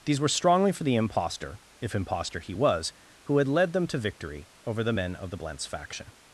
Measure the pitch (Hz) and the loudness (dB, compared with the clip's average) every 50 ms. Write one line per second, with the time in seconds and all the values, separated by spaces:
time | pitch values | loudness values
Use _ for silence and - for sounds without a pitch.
0 | _ 147 147 135 151 147 - - - 180 175 185 196 202 175 - - 135 123 110 | _ 0 0 2 2 2 2 4 6 6 6 6 6 4 2 2 0 2 4 4
1 | 113 107 - 104 87 80 - - 78 69 82 - - - - - 123 113 - 104 | 2 2 2 0 0 0 -4 -6 -10 -12 -12 -14 -18 -20 -12 -8 -6 -2 -2 -2
2 | 92 - 92 87 85 - - - - - 90 98 139 135 95 82 - - - - | 0 0 -2 -2 -2 -6 -6 -8 -8 -8 -2 2 2 4 4 2 -2 -6 -10 -12
3 | - - - - - - 143 143 143 131 139 165 185 175 165 190 175 165 - 139 | -20 -20 -20 -14 -2 2 2 2 4 4 4 2 2 2 2 0 0 0 -2 -2
4 | 107 104 - - - 76 73 76 78 - - - - 123 110 113 113 113 113 101 | -2 -2 -4 -4 -10 -10 -10 -12 -14 -16 -20 -10 -6 -4 -2 0 0 0 0 0
5 | 90 90 90 - 98 90 101 85 82 78 78 71 - - - 78 73 - - - | 0 -2 -4 -8 -8 -10 -8 -8 -8 -8 -8 -8 -8 -8 -8 -10 -10 -12 -12 -14
6 | - - - - - - | -14 -16 -20 -20 -20 -20